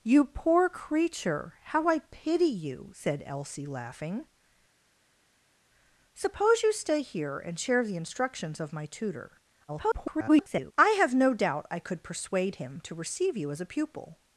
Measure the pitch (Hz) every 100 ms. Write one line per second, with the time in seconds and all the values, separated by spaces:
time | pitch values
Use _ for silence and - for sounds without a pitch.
0 | 220 285 269 - 320 339 359 - - 302
1 | 339 - 185 147 170 - - 311 330 320
2 | _ - 311 330 349 202 151 127 - -
3 | 170 143 - 139 143 - 143 131 117 -
4 | 151 214 320 _ _ _ _ _ _ _
5 | _ _ _ _ _ _ _ _ _ _
6 | _ - - - 415 453 440 427 - 302
7 | 262 180 147 139 - 170 - 247 220 175
8 | 165 - 254 - 160 151 151 151 151 -
9 | 220 127 95 _ _ _ - 151 427 -
10 | - 311 294 311 - 175 - - 370 415
11 | 320 254 262 220 185 143 - 170 - 170
12 | - 175 - 185 190 - 127 170 - 165
13 | 165 - 370 240 143 147 180 294 302 139
14 | - 160 _